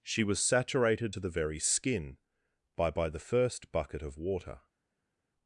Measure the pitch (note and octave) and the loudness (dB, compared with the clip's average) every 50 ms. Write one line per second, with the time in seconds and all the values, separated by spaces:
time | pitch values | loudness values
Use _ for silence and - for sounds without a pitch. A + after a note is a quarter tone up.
0 | _ - - A2+ A2 G2+ G2 - - - C3 B2 B2 - - C3+ A#2+ A2+ A2 G#2 | _ -2 0 2 2 2 2 2 2 4 4 2 2 2 2 4 4 4 4 2
1 | A#2 G#2+ - G2+ G2 F#2 D#2+ E2+ D#2 D#2 D#2 D2+ - - - - - C3 B2 F#2+ | 0 -4 -4 -4 -6 -2 0 0 0 0 -2 -2 0 0 0 0 0 0 -2 -2
2 | D2+ C#2 C2 _ _ _ _ _ _ _ _ _ _ _ _ - E2 E2 D#2 E2+ | -4 -6 -12 _ _ _ _ _ _ _ _ _ _ _ _ 0 0 2 2 0
3 | E2 D#2+ D#2 D#2+ - - - - E2 - - - - _ - E2 D2+ - - C#2+ | 0 0 -2 -6 -4 2 2 4 4 2 0 -6 -14 _ -2 -2 -2 -2 -6 -6
4 | D2+ D2 C#2 D2+ D#2+ F#2 G2 F2 - - - - _ _ _ _ _ _ _ _ | -6 -8 -8 -6 -4 -2 -2 -2 -4 -8 -14 -14 _ _ _ _ _ _ _ _
5 | _ _ _ _ _ _ _ _ _ | _ _ _ _ _ _ _ _ _